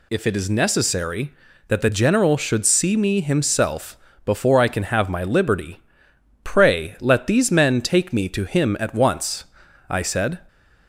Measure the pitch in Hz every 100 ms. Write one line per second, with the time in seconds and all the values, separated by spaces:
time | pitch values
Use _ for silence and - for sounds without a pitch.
0 | _ 107 120 101 95 107 185 - - 92
1 | 85 90 143 _ _ _ _ 107 110 104
2 | 123 208 175 151 - 110 - - 175 220
3 | 202 202 143 143 147 - 98 78 - -
4 | - _ - 107 123 131 117 113 95 113
5 | 95 87 90 151 170 95 78 85 _ _
6 | _ _ _ _ - - 185 85 80 -
7 | 123 123 - 226 254 170 143 127 - 180
8 | 180 113 92 - 98 180 131 101 110 113
9 | 127 - - - - _ - _ _ 92
10 | 90 92 110 180 - _ _ _